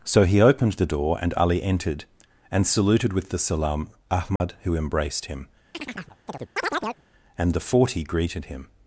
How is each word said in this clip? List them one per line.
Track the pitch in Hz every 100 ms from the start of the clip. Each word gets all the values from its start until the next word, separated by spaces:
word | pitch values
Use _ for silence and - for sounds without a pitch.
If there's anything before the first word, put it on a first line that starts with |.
So | - 110
he | 90 101
opened | 117 139 117
the | 95
door | 82 73 73 82
and | 87
Ali | - 87 87
entered | 98 92 - 76 - _ _ _ _
and | 95 92
saluted | - 98 113 120
with | 95 85
the | 85
salam | - 80 76 76 76 _ _
Ahmad | 90 - 95 90 -
who | 92
embraced | 80 76 80 71 - -
him, | 69 65 _ _ - 277 226 - - - - - - - 226 214 - _ _ _ -
and | 87
the | 82
Forty | - 127 127 85
greeted | 76 85 85 -
him. | - 65 67 _